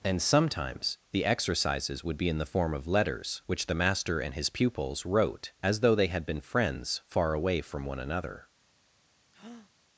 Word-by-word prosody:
And 95 -3 0
sometimes 90 - +2
the - - 0
exercises 70 -3 +1
would 80 -3 -5
be 90 - 0
in 80 -2 -1
the 75 - -3
form 85 -4 0
of 70 +2 -6
letters 105 +4 0
which - - -2
the - - -1
master 95 +3 +1
and - - -5
his - - 0
pupils 115 - -1
wrote - - +1
as 100 +3 +2
though 115 -3 +6
they 100 -2 +5
had 85 -2 -4
been 75 -2 -4
friends - - -1
far 80 -2 0
away 85 +1 0
from 70 -2 -9
one 70 -1 -6
another. 80 +7 -6
85 Hz, 175 wpm, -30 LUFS, 75-95 Hz, -, though